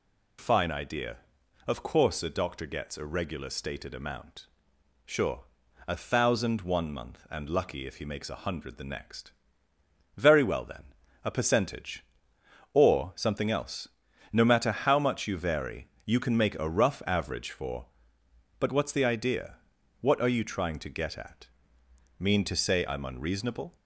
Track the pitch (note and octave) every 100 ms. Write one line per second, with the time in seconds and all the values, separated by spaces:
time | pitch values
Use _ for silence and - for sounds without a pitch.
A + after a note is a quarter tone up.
0 | _ _ _ - - A2 F2 C#2+ C#2+ D#2
1 | A#1+ A#1 _ _ _ _ - A#2+ - D#3+
2 | A#2+ - E2 E2+ F2 - D2+ D#2 - -
3 | D2+ F2 D#2+ D2+ C2+ - D#2 D2 C#2+ C2
4 | D2 B1+ - - - _ _ _ _ _
5 | - - F2 B1+ - _ _ _ - F2+
6 | - A#2+ A#2+ A#2 A#2 A2+ F2+ F2 D#2+ C#2
7 | A#1+ - - D2+ D2 F2+ F2+ C2+ C2 -
8 | D2 C#2+ - C2 - E2+ C2 A#1+ C#2 C2+
9 | - - - _ _ _ _ _ _ _
10 | _ - C3 D3+ A#2 C#2 A#1 - - _
11 | _ _ - - A#2 A#2+ F#2 - - -
12 | _ _ _ _ _ - _ C#3 C3 C#2+
13 | E2 - A2+ G#2 G#2+ G2 A#1 - - _
14 | _ _ - A2 A#2 A#2 A#2 G2+ - C#3+
15 | C#3+ G2+ - F#2 F2 D2+ B1 A1+ - _
16 | - A#2+ B2+ A2+ G#2 - D#2+ E2+ C3 C#3
17 | - F2+ D2 B1 - - C2 B1 - _
18 | _ _ _ _ _ _ B2+ C3+ C#3+ D3
19 | B2+ A2+ B2 A2+ - - _ _ _ _
20 | A#2+ - B2 A#2+ G#2 - F2 D2+ D#2 C2+
21 | D#2 - - - - _ _ _ _ -
22 | _ _ F#2+ G2+ F2+ F2+ - F#2 D2+ C#2+
23 | C2+ B1+ D#2 G2+ A#2+ A2+ E3 _